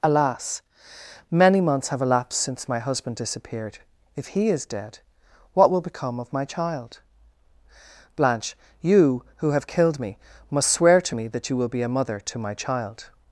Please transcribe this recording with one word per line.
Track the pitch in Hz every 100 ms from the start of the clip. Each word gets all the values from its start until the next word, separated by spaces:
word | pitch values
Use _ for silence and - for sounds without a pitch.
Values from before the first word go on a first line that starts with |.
Alas! | 156 147 139 117 - - _ _ - - - - _
many | 170 185 196
months | 170 139 -
have | 131
elapsed | 131 123 127 -
since | - 127 -
my | 117
husband | 120 127 -
disappeared. | 113 113 113 - 113 107 - _ _ _
If | - -
he | 190 220
is | 156
dead, | - 107 107 - _ _ _ _ _
what | - 175
will | 180
become | 170 - 131 120
of | 120
my | 139
child? | 139 - 170 151 113 - _ _ _ _ _ _ _ - - - _
Blanche, | - 135 113 - - _ _
you, | 160 202 147 123 - _
who | 156
have | 147 -
killed | - 165 143
me, | 107 - - - -
must | 143 -
swear | - 170 180
to | -
me | 117 113
that | 120 -
you | 127
will | 120
be | 123
a | 120
mother | 131 123 104
to | - 117
my | 107
child!" | 104 - 127 104 113 - _ _